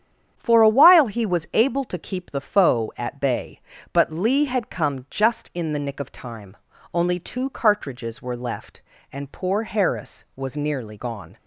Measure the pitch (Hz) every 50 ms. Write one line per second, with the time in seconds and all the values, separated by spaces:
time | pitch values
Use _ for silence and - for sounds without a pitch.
0 | _ _ _ _ _ _ _ _ - - 233 226 220 220 214 247 302 349 370 339
1 | 269 214 196 240 226 190 175 165 - _ - 190 247 277 226 277 262 _ - 160
2 | - - 196 180 - - - 185 - - - 202 185 156 131 117 110 107 - -
3 | 120 117 - 143 - 135 123 107 85 80 - _ _ _ - - - - _ 175
4 | 160 - 156 160 190 240 269 285 294 269 247 254 214 _ - - 165 143 139 135
5 | 127 _ - - 208 233 233 - - - _ 175 165 160 151 143 143 139 139 -
6 | 135 - - - - 123 117 110 101 95 101 _ _ _ _ _ - - - 175
7 | 175 175 180 175 _ - - 254 254 269 - - - 220 208 - - 143 123 -
8 | 120 117 113 - 127 123 123 120 123 120 110 107 - - _ - _ _ _ _
9 | _ _ - 139 143 135 - - - 185 190 208 226 - 190 214 190 156 123 107
10 | - - - 135 - _ _ - 135 131 - 151 143 151 147 135 117 104 107 101
11 | - 120 117 104 85 85 98 _ _